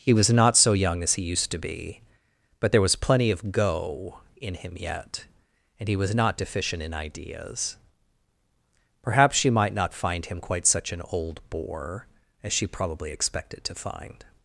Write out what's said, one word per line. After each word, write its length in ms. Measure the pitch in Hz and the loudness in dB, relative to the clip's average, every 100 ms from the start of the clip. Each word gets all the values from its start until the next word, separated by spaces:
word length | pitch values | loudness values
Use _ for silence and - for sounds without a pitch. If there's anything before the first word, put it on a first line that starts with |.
He 100 | - | 6
was 180 | 110 104 | 6 8
not 260 | 120 117 - | 8 6 6
so 160 | 117 | 4
young 300 | 101 92 87 | 4 2 0
as 100 | 85 | -2
he 80 | - | -2
used 300 | 85 87 - | -2 -4 -4
to 80 | 85 | -6
be, 420 | 80 82 82 - - _ _ _ _ _ | -8 -8 -12 -14 -20 _ _ _ _ _
but 120 | 107 | 2
there 100 | 110 | 4
was 140 | 95 | 4
plenty 340 | - - 131 117 | 2 2 4 4
of 240 | 92 101 | 0 -2
"go" 680 | 101 101 82 87 - 95 - _ _ | 0 0 0 -4 -8 -10 -14 _ _
in 140 | 110 | -10
him 200 | 87 90 87 | -8 -10 -10
yet, 480 | 85 82 - - - _ _ _ _ _ | -8 -8 -10 -14 -16 _ _ _ _ _
and 120 | 104 | -2
he 60 | 98 | 0
was 180 | 98 | 2
not 240 | 113 113 90 | 2 0 0
deficient 440 | 92 98 - 87 | -4 -4 -4 -6
in 120 | 80 | -6
ideas; 800 | 78 78 - - 82 - 120 - - _ _ _ _ _ _ _ _ _ _ _ _ | -6 -8 -10 -12 -12 -10 -6 -6 -8 _ _ _ _ _ _ _ _ _ _ _ _
perhaps 340 | - 123 139 - | 0 4 4 6
she 140 | 139 | 4
might 240 | 113 101 | 4 2
not 180 | 101 85 | 0 -2
find 320 | - 90 87 | -2 -2 -2
him 160 | - 87 | -6 -10
quite 260 | - 90 - | -4 0 2
such 240 | - - | 2 -2
an 100 | 85 - | -8 -4
old 300 | 90 80 82 - | -4 -4 -8 -8
bore 560 | - 67 80 71 98 - _ _ _ | -8 -6 -8 -8 -8 -12 _ _ _
as 80 | 104 | -4
she 160 | - 101 | -2 -2
probably 440 | - 95 80 78 | -2 -4 -4 -8
expected 520 | 76 - 80 - - | -4 -4 -4 -8 -10
to 100 | - | -10
find. 500 | - - - - - - _ | -8 -8 -8 -12 -16 -20 _